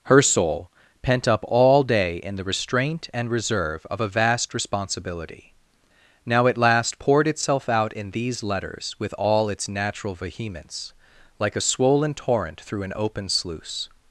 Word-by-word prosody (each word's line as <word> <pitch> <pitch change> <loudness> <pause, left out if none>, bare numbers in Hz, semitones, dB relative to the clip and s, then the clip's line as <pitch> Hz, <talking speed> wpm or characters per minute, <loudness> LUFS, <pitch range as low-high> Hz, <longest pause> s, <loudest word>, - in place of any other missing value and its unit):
Her 135 +2 +8
soul, 90 -9 +2 0.3
pent 125 0 +1
up 110 -3 +3
all 130 +4 +7
day 100 -9 +1
in 100 +3 -9
the 95 - -7
restraint 130 - -2
and 120 -1 -4
reserve 105 -9 -2
of - - -5
a 110 - 0
vast 115 +3 +1
responsibility, 95 -7 -6 0.7
now 120 +1 +4
at 125 -2 +2
last 115 -1 +4
poured 145 +2 +4
itself 145 -4 -1
out 110 -2 +1
in 105 -3 -9
these 120 +3 -4
letters 100 -3 -5
with - - -6
all 110 +2 +2
its 100 - -4
natural 100 0 -5
vehemence, 90 +3 -10 0.5
like - - -1
a - - -1
swollen 145 +3 +3
torrent 105 - -2
through 105 -3 -7
an 95 +1 -8
open 105 -2 -5
sluice. 85 -3 -2
110 Hz, 155 wpm, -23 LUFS, 100-125 Hz, 0.7 s, Her